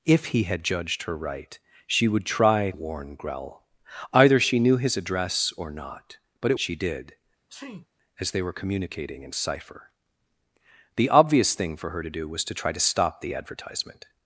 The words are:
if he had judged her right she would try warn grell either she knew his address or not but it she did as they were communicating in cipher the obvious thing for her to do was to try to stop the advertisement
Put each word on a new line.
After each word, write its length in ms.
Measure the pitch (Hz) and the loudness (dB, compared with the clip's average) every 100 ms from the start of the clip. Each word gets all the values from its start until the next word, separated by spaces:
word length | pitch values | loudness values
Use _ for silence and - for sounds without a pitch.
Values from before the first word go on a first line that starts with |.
if 220 | - 156 - | 6 4 4
he 160 | 120 | 0
had 200 | 90 90 | 2 -2
judged 400 | - 90 87 - | -2 -4 -4 -6
her 120 | - | -6
right 420 | 80 78 69 - - _ _ | -6 -6 -6 -12 -20 _ _
she 220 | - - 113 | -6 0 2
would 180 | 107 | 2
try 460 | 95 - 110 107 101 | -2 4 6 6 0
warn 440 | 80 80 76 71 73 | -4 -8 -8 -10 -10
grell 480 | 76 67 69 - _ _ - - - | -8 -8 -10 -16 _ _ -20 -16 2
either 280 | 127 135 135 | 8 8 8
she 200 | - 123 | 4 4
knew 180 | 120 127 | 6 4
his 200 | 127 - | 2 -2
address 560 | 90 92 90 - - - | -4 -4 -2 -4 -4 -6
or 120 | 82 | -8
not 480 | 73 69 62 _ - _ _ | -8 -12 -14 _ -20 _ _
but 100 | 120 | -2
it 60 | 131 | -2
she 160 | - | -2
did 400 | 82 92 69 67 - _ _ _ - 277 196 - _ _ - | -4 -4 -4 -10 -20 _ _ _ -18 -16 -16 -18 _ _ -10
as 120 | 117 | -6
they 100 | 98 | -4
were 100 | 90 | -6
communicating 720 | - 98 98 90 - 69 67 | -6 -4 -4 -6 -8 -10 -12
in 100 | 67 | -10
cipher 580 | - - 73 - - - _ _ _ _ _ _ _ _ _ _ - | -8 -6 -6 -10 -20 -20 _ _ _ _ _ _ _ _ _ _ 0
the 120 | 113 | 6
obvious 460 | 143 160 147 101 | 6 8 4 4
thing 220 | - 87 78 | 0 -4 -4
for 140 | 85 | -8
her 120 | 87 | -6
to 80 | 80 | -6
do 180 | 80 78 | -8 -8
was 160 | 80 | -8
to 100 | - | -8
try 180 | - 85 | -4 -4
to 80 | 76 | -2
stop 420 | - - 85 - | 0 2 0 -2
the 120 | 73 | -8
advertisement 720 | 69 - - - - - - - _ | -8 -10 -14 -10 -10 -10 -14 -20 _